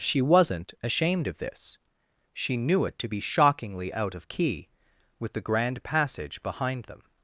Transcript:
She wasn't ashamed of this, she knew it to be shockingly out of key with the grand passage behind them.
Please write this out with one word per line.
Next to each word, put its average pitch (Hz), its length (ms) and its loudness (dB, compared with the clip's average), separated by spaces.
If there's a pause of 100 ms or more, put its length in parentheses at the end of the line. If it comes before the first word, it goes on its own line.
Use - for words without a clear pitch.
She - 180 0
wasn't 135 640 4
ashamed 165 460 0
of 82 100 -4
this, - 400 -8 (560)
she - 240 -2
knew 139 280 2
it - 160 -2
to 113 100 -4
be 104 100 -2
shockingly 104 720 2
out 98 220 -2
of - 140 -12
key 107 400 -2 (500)
with 113 140 -4
the 107 80 -2
grand 120 420 0
passage 143 580 -2
behind 127 440 -4
them. - 180 -16 (200)